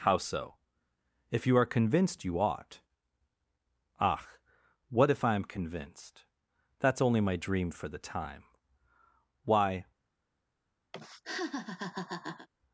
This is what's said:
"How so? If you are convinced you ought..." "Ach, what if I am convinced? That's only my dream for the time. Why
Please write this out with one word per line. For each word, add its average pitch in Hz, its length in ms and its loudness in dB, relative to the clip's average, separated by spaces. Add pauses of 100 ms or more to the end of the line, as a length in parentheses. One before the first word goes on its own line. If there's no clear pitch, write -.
"How 95 160 4
so? - 380 -6 (720)
If - 160 -2
you 123 120 6
are 120 180 2
convinced 123 480 2
you 87 160 -2
ought..." - 420 -2 (1160)
"Ach, 92 260 2 (640)
what 131 220 4
if - 120 0
I 117 120 2
am 98 80 -2
convinced? 82 840 -10 (540)
That's 135 240 2
only 120 180 4
my 95 140 2
dream 90 340 0
for 82 180 -10
the 78 120 -10
time. 73 460 -8 (1000)
Why 98 400 2 (3000)